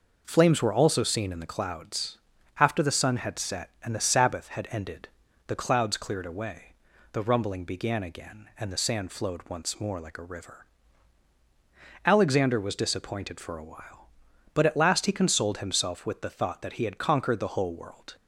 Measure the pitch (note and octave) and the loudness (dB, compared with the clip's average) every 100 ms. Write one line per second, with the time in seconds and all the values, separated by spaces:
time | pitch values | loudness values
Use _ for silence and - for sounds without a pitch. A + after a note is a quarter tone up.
0 | _ _ - - E3+ D3+ A#2 G#2 D#3 C3+ | _ _ 2 6 8 6 2 6 4 4
1 | A2 - G2 F2 D#2+ - F#2+ D#2+ E2 - | 0 -2 -4 -6 -8 -6 -6 -6 -8 -8
2 | - - _ _ _ - C#3+ - D3 - | -8 -12 _ _ _ 2 2 4 0 2
3 | C3+ A#2+ G#2+ - - F#2 - _ A2+ G#2+ | 0 0 -4 -6 -8 -8 -10 _ -6 -2
4 | - C3+ B2+ F2+ - - F#2+ A2 F#2 D#2+ | 2 6 4 2 -8 -10 -6 -6 -6 -12
5 | - _ _ _ - - - B2+ A2 - | -16 _ _ _ -8 -6 2 2 2 -2
6 | - G2 F2 F2 A2 E2+ - _ _ _ | -6 -6 -6 -6 -8 -10 -18 _ _ _
7 | _ A#2 G#2 B2 G#2 F#2 F2 F#2 A2+ A2+ | _ -4 2 2 2 -4 -6 -4 -2 -2
8 | F2+ E2 E2 G#2+ G#2+ - G#2 F2 - A2+ | -4 -10 -16 -18 -20 -10 -6 -2 -2 -2
9 | F#2 - G#2 E2+ - F2 - - G#2+ F#2 | -6 -4 -6 -6 -10 -8 -8 -6 -4 -6
10 | D#2+ E2 F2 E2+ - - - _ _ _ | -8 -14 -12 -12 -14 -20 -20 _ _ _
11 | _ _ _ _ _ _ _ _ - - | _ _ _ _ _ _ _ _ -20 -2
12 | - G#3+ F3 C#3 C3+ A#2+ G2 - A#2 - | 4 6 6 6 4 2 -2 -2 -2 -2
13 | - G#2 F#2 F2 - D#2+ D#2 - - - | -6 -8 -8 -10 -10 -10 -12 -16 -18 -20
14 | - - - _ _ - D#3 D3 E3 F#3 | -20 -20 -20 _ _ 2 2 4 4 4
15 | - F#3+ F#3 - G#2 G2 G2+ - F#2 F2 | 0 2 2 2 0 -2 -2 -2 -2 -4
16 | - G2 G2+ - F#2 - F#2+ - A2 F#2+ | -6 -6 -8 -4 -4 -4 -10 -4 -4 -2
17 | - C#3+ - A2 G#2 - F2+ E2 E2 - | 2 2 2 -2 -2 -2 -2 -4 -14 -16
18 | - - | -20 -20